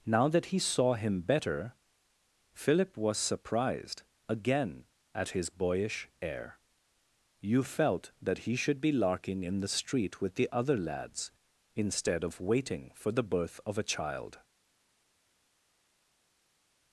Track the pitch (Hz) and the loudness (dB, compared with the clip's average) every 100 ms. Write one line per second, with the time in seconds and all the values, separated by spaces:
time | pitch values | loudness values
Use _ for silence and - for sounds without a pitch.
0 | - 110 143 170 - 190 - - 127 117 | 4 4 6 4 2 0 2 4 4 4
1 | 107 95 85 147 - 73 113 _ _ _ | 2 0 2 2 2 -2 -4 _ _ _
2 | _ _ _ _ _ - - 165 190 - | _ _ _ _ _ -2 2 4 2 0
3 | 107 107 - 104 - 110 127 73 - - | 0 2 0 -2 0 0 0 -2 -6 -14
4 | _ _ - 113 104 139 113 64 - _ | _ _ -4 -2 2 2 0 -6 -18 _
5 | _ - 95 95 85 90 90 92 107 - | _ -6 -2 -2 -4 -2 0 2 0 -4
6 | - _ 85 64 58 - _ _ _ _ | -12 _ -8 -6 -10 -16 _ _ _ _
7 | _ _ _ _ 101 123 127 - 147 87 | _ _ _ _ 2 2 2 2 2 2
8 | - _ 95 92 - 123 - 139 151 143 | -4 _ -2 -2 -2 -2 0 0 2 2
9 | 95 101 - 95 87 98 98 - - 135 | 2 0 -2 -4 -2 -2 -2 -4 -2 -2
10 | 92 - 98 - 120 123 127 123 80 69 | -2 -2 -4 0 0 0 0 0 0 -6
11 | - - - _ _ _ _ - 104 - | -8 -10 -12 _ _ _ _ -4 -2 0
12 | 107 85 87 - 92 123 131 76 65 - | 0 0 -2 -4 0 0 0 -8 -8 -6
13 | 110 120 107 92 82 - - 104 101 - | -2 -2 0 0 -2 -6 -6 -4 -4 -4
14 | 76 65 53 - _ _ _ _ _ _ | -4 -6 -10 -16 _ _ _ _ _ _
15 | _ _ _ _ _ _ _ _ _ _ | _ _ _ _ _ _ _ _ _ _
16 | _ _ _ _ _ _ _ _ _ | _ _ _ _ _ _ _ _ _